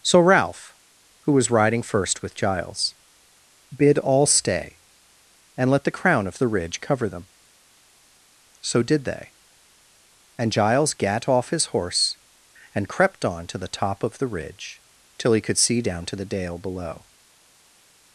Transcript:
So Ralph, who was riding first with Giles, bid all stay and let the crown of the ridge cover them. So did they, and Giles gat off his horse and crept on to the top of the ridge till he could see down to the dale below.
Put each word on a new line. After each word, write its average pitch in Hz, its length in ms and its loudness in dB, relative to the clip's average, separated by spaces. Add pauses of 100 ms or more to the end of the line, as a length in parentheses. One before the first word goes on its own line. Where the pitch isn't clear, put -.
So - 160 6
Ralph, 170 560 2 (460)
who - 100 0
was 123 200 4
riding 113 320 4
first - 400 -2
with 95 100 -8
Giles, 92 640 -4 (800)
bid 143 240 6
all 135 280 2
stay - 520 -2 (800)
and 131 120 2
let 139 140 4
the - 140 -2
crown 143 280 2
of 90 140 -8
the 131 80 2
ridge 87 320 -2
cover 123 300 -2
them. 90 180 -12 (1300)
So - 220 0
did 143 220 0
they, - 260 -10 (1040)
and 113 140 -2
Giles 117 420 2
gat 104 340 -2
off 123 220 2
his 165 180 -2
horse - 500 -2 (580)
and 101 140 -2
crept - 360 0
on 87 220 -6
to - 100 -10
the 92 100 -6
top - 360 -4
of 117 160 -6
the 135 80 -2
ridge - 560 -10 (340)
till 120 160 2
he 107 80 4
could 101 160 -2
see 120 240 0
down 90 240 -4
to - 100 -8
the 98 100 -8
dale 92 340 -6
below. 90 480 -10 (1080)